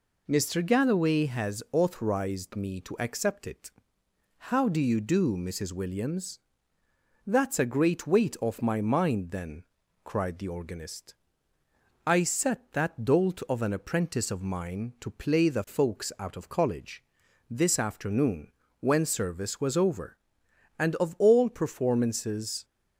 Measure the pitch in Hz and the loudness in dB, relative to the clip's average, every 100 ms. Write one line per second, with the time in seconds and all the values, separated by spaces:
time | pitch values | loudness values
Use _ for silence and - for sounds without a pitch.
0 | _ _ - 147 - 170 175 240 269 196 | _ _ 0 0 2 -2 2 2 4 4
1 | 160 156 151 123 104 104 - 151 175 - | 4 2 0 -2 -4 -4 -2 2 2 0
2 | 110 98 98 98 - 104 98 92 - - | -2 0 -2 -4 -6 -6 -6 -6 -10 -6
3 | 117 - 202 202 - - - _ _ _ | -6 -2 -4 -4 -14 -14 -18 _ _ _
4 | _ _ _ _ - 254 254 160 131 113 | _ _ _ _ -2 0 2 2 2 2
5 | 107 180 165 92 90 - 92 90 92 95 | 2 2 2 0 -4 -6 -6 -4 -4 -4
6 | 123 180 180 - _ _ _ _ _ _ | -4 -4 -8 -16 _ _ _ _ _ _
7 | _ _ - 240 269 - 123 131 165 175 | _ _ 0 0 2 0 0 4 2 2
8 | 147 196 202 - 117 - 113 110 107 143 | 2 2 2 0 -4 0 0 2 2 2
9 | 180 107 87 92 85 78 - _ _ _ | 2 0 -4 -6 -8 -12 -18 _ _ _
10 | - 107 92 87 95 87 85 87 78 - | -6 -4 -2 -4 -8 -8 -8 -12 -12 -14
11 | - _ _ _ _ _ _ _ _ _ | -18 _ _ _ _ _ _ _ _ _
12 | - 180 175 - 277 233 _ - 160 - | 2 2 2 0 -2 -2 _ -2 -2 -2
13 | 113 156 190 180 - 123 110 98 - 170 | 4 4 4 -2 -4 -2 0 -2 -2 -2
14 | 165 123 - 98 95 90 87 95 117 - | 0 -2 -4 -4 -2 -4 -4 -6 -6 -8
15 | - - - 156 165 123 - - 131 101 | -12 -8 0 2 2 0 -4 0 0 0
16 | - - 95 92 - - 151 78 - - | -10 -8 -10 -10 -6 0 0 -2 -12 -20
17 | _ _ _ _ _ 117 175 - 110 - | _ _ _ _ _ -2 0 2 -2 -4
18 | 101 107 139 82 - _ _ _ 123 151 | -2 2 2 0 -10 _ _ _ 2 2
19 | 156 - 92 85 101 - 135 147 190 120 | 2 -2 -2 -4 -8 -4 -2 2 0 -2
20 | 67 _ _ _ _ _ _ - 160 160 | -10 _ _ _ _ _ _ -2 -2 0
21 | 175 170 208 233 247 - 151 - 123 120 | -2 6 8 8 4 0 -4 0 2 4
22 | 117 110 110 107 110 - - _ _ | 2 -2 -4 -6 -6 -10 -12 _ _